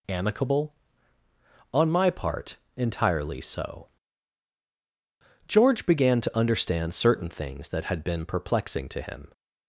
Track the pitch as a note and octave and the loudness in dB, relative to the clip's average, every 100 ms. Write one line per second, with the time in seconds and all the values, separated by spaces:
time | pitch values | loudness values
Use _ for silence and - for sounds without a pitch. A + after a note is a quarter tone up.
0 | - F2+ G2+ - B2+ C#3 D3+ _ _ _ | -4 -2 -2 -2 -2 0 -2 _ _ _
1 | _ _ _ _ _ _ _ C#3 D#3+ E3+ | _ _ _ _ _ _ _ 2 2 4
2 | F#3+ - E2 - - - _ - B2 - | 2 0 -4 -4 -8 -18 _ -4 -4 2
3 | G#2 E2 D2 C#2 - - - - - _ | 0 2 -4 -6 -6 -6 -6 -10 -20 _
4 | _ _ _ _ _ _ _ _ _ _ | _ _ _ _ _ _ _ _ _ _
5 | _ _ _ _ - G#3 B3+ B3 - D#3 | _ _ _ _ 2 6 6 4 2 4
6 | B2+ A#2+ - A#2 A#2 A2+ - E2+ E2 - | 4 4 2 0 2 2 0 0 0 2
7 | A#2+ A#2+ E2+ - C#2+ C2+ - D#2+ - E2+ | 4 2 -4 -6 -8 -8 -6 -6 -4 -4
8 | F2 E2+ D#2+ F2+ - A2+ - - C2+ - | -2 -4 -4 -6 -2 -2 -2 -6 -6 -8
9 | - - - _ _ _ | -10 -12 -16 _ _ _